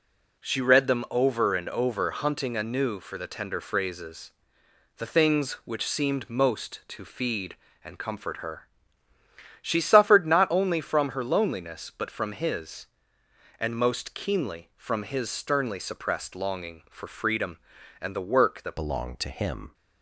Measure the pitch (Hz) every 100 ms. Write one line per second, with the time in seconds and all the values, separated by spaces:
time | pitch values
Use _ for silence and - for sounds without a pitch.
0 | _ _ _ _ - 135 127 131 131 120
1 | - 123 135 117 107 92 87 113 123 101
2 | 87 - 147 143 131 117 110 127 131 101
3 | - 95 90 - 101 90 - 101 95 87
4 | 82 82 - _ _ _ _ _ _ _
5 | 117 165 156 151 135 - - 113 - -
6 | 143 139 - 120 135 110 - - - -
7 | 95 - 127 110 92 - _ _ - 90
8 | - 104 - 78 82 80 _ _ _ _
9 | _ _ _ - - - - 170 - 214
10 | 208 202 160 165 190 180 190 170 - 151
11 | 143 139 120 175 208 101 85 80 - -
12 | 110 - 107 104 160 95 80 - - _
13 | _ _ _ _ - _ 113 117 120 120
14 | - - - 202 120 85 - _ - 110
15 | 101 135 113 - - 143 127 95 - -
16 | - 85 - 92 98 92 85 82 _ -
17 | 90 - 110 110 95 82 _ - - -
18 | 95 98 92 127 113 - 90 - 76 64
19 | 62 62 - - 98 57 - _ _ _